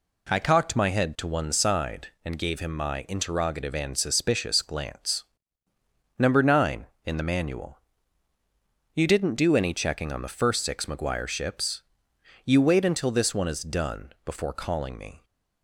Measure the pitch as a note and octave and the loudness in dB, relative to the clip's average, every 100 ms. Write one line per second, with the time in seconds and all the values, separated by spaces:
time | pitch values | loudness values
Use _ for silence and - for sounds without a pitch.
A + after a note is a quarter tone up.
0 | _ _ - G2 - D#3+ - A2+ G2 G2+ | _ _ -2 -2 4 2 2 0 2 2
1 | E2+ D2+ E2+ D#2+ D#2 - G#2+ F#2 C2+ G#1 | 0 -2 -4 -2 -2 0 2 0 -2 -8
2 | - _ E2+ E2 E2+ D#2+ E2 D#2 D2 C#2 | -14 _ -8 -4 -4 -2 -4 -4 -4 -4
3 | - F#2+ F2+ E2+ E2 D2+ C#2 D2+ C#2 C2+ | -6 -6 -2 0 0 -2 -4 -4 -4 -4
4 | D2 - - A#2 - - - D2+ C#2+ - | -2 0 0 -2 0 -2 -2 -8 -8 -8
5 | - - - _ _ _ _ _ _ _ | -6 -6 -8 _ _ _ _ _ _ _
6 | _ - B2+ C3+ C3+ D3 F#2 A#1 - _ | _ 2 4 6 6 4 2 -2 -10 _
7 | - D#2+ D#2+ F2+ D#2+ B1+ D#2+ - _ _ | -4 -2 0 -2 -2 -6 -12 -18 _ _
8 | _ _ _ _ _ _ _ _ _ - | _ _ _ _ _ _ _ _ _ 0
9 | D#3+ G3+ F#3+ A2+ E3 C#3 F#2 E2 E2 D2 | 4 4 4 2 4 6 4 0 -2 -2
10 | D#2 B1+ B1+ - A#2+ A#2 - - - D2 | -4 -6 -8 0 0 0 -4 -6 -6 -4
11 | D2 B1 B1 - C#2 - - - _ _ | -4 -4 -4 -4 -6 -2 -4 -4 _ _
12 | _ _ _ - - C3+ C#3 F3+ F#3 D#3 | _ _ _ -12 4 6 6 4 2 0
13 | C3 A#2 A2+ G#2 F2 D2+ D#2+ E2+ D2+ G#1 | 2 2 2 0 0 -2 -4 -2 -2 -4
14 | G1+ - - - D2+ - - E2 C2+ A#1 | -12 -12 -10 -6 -6 -4 -4 -4 -4 -8
15 | G#1 - _ _ _ _ | -12 -16 _ _ _ _